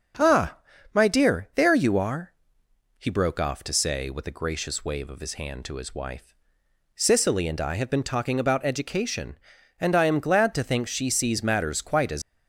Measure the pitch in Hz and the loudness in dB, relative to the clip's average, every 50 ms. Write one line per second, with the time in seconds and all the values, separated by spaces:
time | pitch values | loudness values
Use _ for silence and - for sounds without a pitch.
0 | _ _ - - 294 330 302 190 98 78 - _ _ _ - - - - _ 202 | _ _ 0 4 6 6 6 6 2 -2 -6 _ _ _ -20 -20 -20 -2 _ 4
1 | 220 208 - 262 285 226 113 82 98 _ _ - 302 349 330 254 151 113 98 95 | 4 6 6 4 4 4 4 0 -4 _ _ 2 4 4 4 6 4 4 4 2
2 | 95 107 131 156 175 _ _ _ _ _ _ _ _ _ _ _ _ _ _ _ | 2 0 -4 -6 -10 _ _ _ _ _ _ _ _ _ _ _ _ _ _ _
3 | - - 92 101 92 85 - - 82 71 67 - - - - - - 82 71 67 | -6 -2 0 2 0 0 0 -2 -2 -2 -4 -6 -8 -4 -2 0 0 0 -2 -2
4 | 67 67 65 73 - 73 71 - 80 80 78 76 - - 69 - - 80 73 71 | -4 -6 -8 -8 -8 -10 -8 -6 -4 -4 -4 -4 -6 -8 -8 -6 -6 -6 -6 -6
5 | 69 71 69 - 71 - - - 76 71 67 64 - - 73 65 64 - - 69 | -6 -10 -12 -12 -10 -12 -10 -10 -10 -10 -10 -10 -12 -10 -10 -10 -10 -10 -10 -10
6 | 67 65 65 71 _ _ _ _ _ _ _ _ _ _ _ _ _ _ _ - | -10 -10 -10 -12 _ _ _ _ _ _ _ _ _ _ _ _ _ _ _ -4
7 | - - 240 233 - 180 120 95 87 82 78 76 76 71 82 98 127 - 135 139 | 2 2 2 2 2 0 0 0 0 -2 -2 -2 -4 -4 -2 -4 -2 -2 -2 -2
8 | 135 - 131 120 117 - 127 131 123 135 131 131 - 143 123 135 139 - - 180 | -2 -2 -4 -4 -2 -2 -2 0 0 0 0 0 -2 -2 -4 -4 -6 -4 -4 -4
9 | 233 240 - - 73 58 - _ _ _ - _ _ _ _ _ - 175 175 175 | -4 -4 -6 -6 -8 -10 -12 _ _ _ -20 _ _ _ _ _ 0 2 4 4
10 | 165 156 156 151 139 147 180 202 220 220 - 151 127 - 131 120 120 - - - | 4 4 2 2 2 2 4 4 4 2 0 -4 -2 0 0 -2 0 -2 -4 -4
11 | 131 127 - - - 120 113 98 107 113 110 107 85 78 76 - - - - 156 | -2 -2 0 0 0 0 -2 0 0 0 0 2 0 -2 -4 -6 -4 0 0 0
12 | 143 82 78 73 - _ _ _ _ | 0 0 -4 -6 -8 _ _ _ _